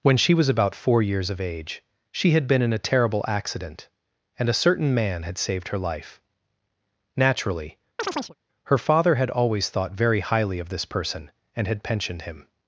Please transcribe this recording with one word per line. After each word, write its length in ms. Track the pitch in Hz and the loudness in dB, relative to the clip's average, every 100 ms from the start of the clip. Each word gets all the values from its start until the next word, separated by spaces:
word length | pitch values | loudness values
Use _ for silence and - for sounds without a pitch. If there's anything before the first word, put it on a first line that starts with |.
When 140 | 139 131 | 4 4
she 160 | - | 4
was 160 | 170 139 | 4 4
about 240 | 113 101 | 2 0
four 300 | - - 120 | 0 2 2
years 260 | 101 98 92 | 2 0 -4
of 100 | 92 | -4
age 440 | 92 82 78 - _ _ _ | -6 -6 -10 -14 _ _ _
she 180 | - 180 | 0 2
had 160 | 156 131 | 2 2
been 140 | 131 | 2
in 120 | 120 | 2
a 120 | 110 | 0
terrible 380 | - 131 120 104 - | 2 2 2 0 -2
accident 600 | 104 - 92 85 78 - _ _ _ _ - | -4 -4 -8 -10 -12 -20 _ _ _ _ -2
and 100 | 120 | 0
a 40 | |
certain 420 | 113 175 - 147 | 2 2 2 2
man 280 | 123 107 87 | 2 0 -2
had 140 | 80 92 | -6 -6
saved 320 | - 92 - | -4 -4 -4
her 80 | 101 | -4
life. 420 | 90 78 - - _ _ _ _ _ _ _ _ _ | -4 -6 -10 -20 _ _ _ _ _ _ _ _ _
Naturally, 600 | - 131 123 104 85 78 - _ - 403 - - - _ _ | 0 0 2 -4 -4 -8 -16 _ -8 -6 -6 -10 -16 _ _
her 140 | - 135 | 0 0
father 360 | - 156 170 | 4 4 4
had 160 | 131 127 | 2 0
always 400 | 127 120 104 95 | 0 0 0 -2
thought 220 | - 92 | -2 -4
very 280 | 95 117 107 | 0 2 2
highly 380 | 90 113 104 90 | 0 0 0 -2
of 100 | 85 | -6
this 160 | 90 | -8
person 460 | - 98 82 82 80 _ _ | -4 -4 -4 -8 -12 _ _
and 120 | - 98 | -6 -4
had 180 | 107 | -4
pensioned 380 | - 110 - 87 | -2 -4 -4 -8
him. 260 | 87 78 - _ | -10 -14 -20 _